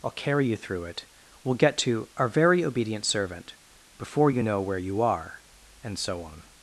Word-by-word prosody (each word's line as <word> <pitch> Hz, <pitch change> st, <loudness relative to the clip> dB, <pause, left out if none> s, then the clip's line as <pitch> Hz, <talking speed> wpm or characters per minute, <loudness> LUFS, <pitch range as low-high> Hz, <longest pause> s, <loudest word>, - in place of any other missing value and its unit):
I'll -, -, -4 dB
carry 140 Hz, -2 st, 0 dB
you 115 Hz, -, 0 dB
through 95 Hz, -4 st, -7 dB
it; 85 Hz, 0 st, -10 dB, 0.4 s
we'll 130 Hz, -1 st, 0 dB
get 145 Hz, +3 st, +4 dB
to 115 Hz, -4 st, 0 dB
"our 130 Hz, -, +3 dB
very 170 Hz, +8 st, +5 dB
obedient 110 Hz, -7 st, -2 dB
servant" 90 Hz, -5 st, -2 dB, 0.4 s
before 145 Hz, 0 st, +3 dB
you 125 Hz, -2 st, 0 dB
know 105 Hz, -3 st, 0 dB
where 95 Hz, 0 st, -3 dB
you 95 Hz, +4 st, -3 dB
are,' 120 Hz, -, -1 dB, 0.4 s
and -, -, -8 dB
so 85 Hz, -2 st, -4 dB
on. 80 Hz, -2 st, -17 dB
110 Hz, 190 wpm, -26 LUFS, 95-130 Hz, 0.4 s, very